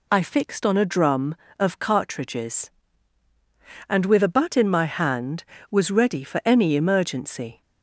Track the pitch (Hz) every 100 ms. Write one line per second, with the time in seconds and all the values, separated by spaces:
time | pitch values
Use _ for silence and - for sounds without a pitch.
0 | _ 202 175 294 - - 214 196 196 180
1 | 156 135 139 151 _ - 190 - - 208
2 | - - - 120 117 - - _ _ _
3 | _ _ _ _ _ _ - - - 196
4 | 190 208 196 262 330 269 208 175 160 -
5 | 156 123 127 165 - - - 202 175 202
6 | 247 135 135 - 233 247 175 147 170 196
7 | 175 - - - 117 110 _ _